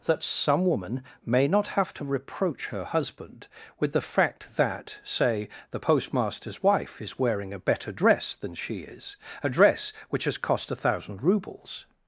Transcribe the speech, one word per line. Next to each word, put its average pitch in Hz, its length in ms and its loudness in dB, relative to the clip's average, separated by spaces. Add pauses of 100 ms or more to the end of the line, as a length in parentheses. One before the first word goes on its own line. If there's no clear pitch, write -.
That - 180 2
some 160 420 2
woman 123 380 0 (220)
may 127 220 4
not 202 220 2
have - 260 -2
to 147 100 -8
reproach 139 640 -2
her 95 180 -4
husband - 640 -6 (320)
with 147 140 0
the 147 80 4
fact - 560 0
that, 104 460 0
say, 110 440 0 (220)
the 107 100 -6
Postmaster's 123 880 0
wife - 380 0
is - 180 -10
wearing 101 340 0
a 101 60 -8
better - 320 0
dress 180 440 2
than 87 200 -8
she 107 260 -6
is - 360 -14 (260)
a 143 60 0
dress 160 420 4 (180)
which - 160 -2
has 139 120 -2
cost - 340 -2
a 127 40 -2
thousand 104 480 -2
roubles! - 600 -2 (240)